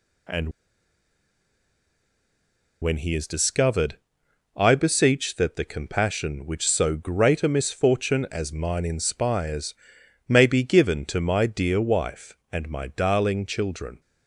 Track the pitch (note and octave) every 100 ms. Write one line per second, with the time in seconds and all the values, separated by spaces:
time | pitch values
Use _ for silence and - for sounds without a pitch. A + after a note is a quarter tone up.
0 | _ _ - E2+ E2 - _ _ _ _
1 | _ _ _ _ _ _ _ _ _ _
2 | _ _ _ _ _ _ _ _ E2 D#2
3 | E2 D#2+ - D#2 - - C3 G2+ D2+ -
4 | _ _ _ _ _ - G#2 C3+ D#3+ -
5 | C#3+ - - - E2+ - D#2 - D2 -
6 | G#2 - D#2 C#2+ D2 D#2+ - - D#2+ D#2
7 | F2+ F2+ A#2 D3+ D#3 C#3+ - - C3 B2+
8 | - C3+ C3+ E2 D2+ D#2 E2+ F2 E2+ E2
9 | - - B2 A2 D#2 D2+ - - - -
10 | _ _ - B2 B2+ B2+ B2+ F#3 G2+ D2+
11 | C#2 F#2 E2+ F#2+ A#2 A2 F2+ F#2+ A2+ G#2
12 | B1+ - - - _ F2 D2+ C#2 C2+ -
13 | F#2 G2+ G#2 G2 G2 - G2+ E2+ B1+ B1
14 | _ _